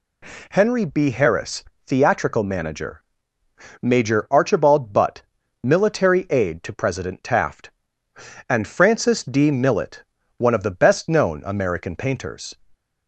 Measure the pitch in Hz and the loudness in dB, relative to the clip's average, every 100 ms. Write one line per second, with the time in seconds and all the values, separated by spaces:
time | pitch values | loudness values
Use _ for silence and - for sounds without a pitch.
0 | _ _ - - - 185 220 247 180 151 | _ _ -20 -20 -4 0 2 0 -2 0
1 | 143 110 139 90 - - - _ - 131 | 0 2 2 2 -4 -14 -16 _ -4 2
2 | 147 196 143 117 98 92 80 76 76 - | 2 2 -2 -2 -2 -4 -6 -8 -10 -12
3 | _ _ _ _ _ _ - - 123 123 | _ _ _ _ _ _ -20 -8 0 2
4 | 110 110 - 143 170 190 147 147 113 101 | 2 -2 2 0 2 2 4 2 2 0
5 | 90 - _ _ _ _ 123 170 208 - | 0 -4 _ _ _ _ 0 2 0 0
6 | 190 180 - 139 92 80 - 107 107 90 | 2 2 0 0 0 -4 -12 -4 -4 -4
7 | 90 - - 117 78 - - _ _ _ | -8 -10 -2 -2 -2 -8 -20 _ _ _
8 | _ - - - - 120 104 - 185 226 | _ -20 -20 -20 -4 -4 -4 2 2 2
9 | - 226 - 127 151 135 135 98 69 - | 0 -2 -2 0 2 2 0 0 -4 -14
10 | _ _ _ _ 120 113 101 95 165 - | _ _ _ _ 0 2 -2 2 2 2
11 | - 160 104 76 - 101 95 87 98 85 | 0 0 0 -4 -8 -4 -4 -4 -6 -6
12 | 135 131 78 53 - - _ _ _ _ | -6 -6 -8 -12 -16 -18 _ _ _ _